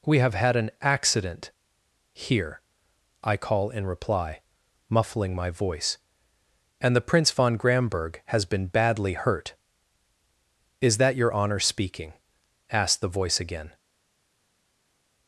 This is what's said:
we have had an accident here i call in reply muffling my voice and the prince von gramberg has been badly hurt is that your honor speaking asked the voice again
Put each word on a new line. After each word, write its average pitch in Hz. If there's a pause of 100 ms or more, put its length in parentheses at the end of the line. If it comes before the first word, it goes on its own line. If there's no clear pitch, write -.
we 151
have 127
had 123
an 110 (100)
accident 113 (600)
here 90 (600)
i 104
call 104
in 107
reply 90 (460)
muffling 107
my 90
voice 87 (800)
and 123
the 120
prince 165
von 120
gramberg 104
has 104
been 95
badly 110
hurt - (1300)
is 113
that 131
your 117
honor 101
speaking 87 (580)
asked 104
the 104
voice 92
again 82 (1600)